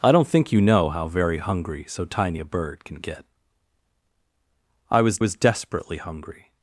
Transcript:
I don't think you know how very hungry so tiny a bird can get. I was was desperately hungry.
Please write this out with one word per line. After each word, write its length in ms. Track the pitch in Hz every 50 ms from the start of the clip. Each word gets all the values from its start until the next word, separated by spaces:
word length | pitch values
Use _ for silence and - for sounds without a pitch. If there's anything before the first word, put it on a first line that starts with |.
| -
I 80 | 120
don't 160 | 147 175 147
think 240 | - - 165 151 -
you 100 | 117 107
know 280 | 101 104 110 98 85 76
how 180 | 78 85 80
very 300 | 80 82 90 87 85 82
hungry 480 | 78 - 101 95 90 80 82 78 71 71
so 180 | - - - 90
tiny 360 | 82 - - 98 90 82 80
a 60 | 78
bird 400 | 78 - 90 82 73 71 _ _
can 120 | - 76
get. 280 | 73 - 82 78 - - _ _ _ _ _ _ _ _ _ _ _ _ _ _ _ _ _ _ _ _ _ _ _ _ _ _ _ _ _ _ _ _ _
I 120 | 117 117
was 160 | 117 113 101 -
was 160 | 113 104 -
desperately 600 | _ - 120 110 - - _ - 85 - - 85
hungry. 560 | 78 - 87 80 78 76 80 82 - _ _ _ _